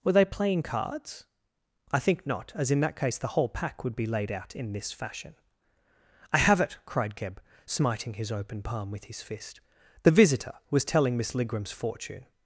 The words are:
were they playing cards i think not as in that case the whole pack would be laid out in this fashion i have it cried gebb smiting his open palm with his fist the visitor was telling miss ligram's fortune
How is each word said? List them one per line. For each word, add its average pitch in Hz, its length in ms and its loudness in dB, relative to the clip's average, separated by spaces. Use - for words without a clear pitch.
were 185 80 2
they 196 140 8
playing 190 380 -2
cards - 640 -6
i 143 80 0
think - 260 0
not 120 300 -4
as 135 160 -2
in 143 80 4
that 151 160 0
case 131 220 -2
the - 100 -6
whole 131 220 0
pack - 340 -6
would 117 120 -4
be 113 100 -2
laid 110 260 -2
out 95 240 -10
in 113 160 -8
this 101 200 -6
fashion - 440 -12
i 151 40 4
have 190 240 6
it - 240 -2
cried 104 300 -4
gebb 95 220 -8
smiting 120 500 -2
his 107 160 -6
open 104 320 -6
palm 104 280 -6
with 101 140 -10
his - 160 -14
fist - 380 -12
the 165 80 10
visitor 160 420 6
was 143 160 2
telling 131 320 2
miss 117 160 -2
ligram's 110 380 -4
fortune - 540 -8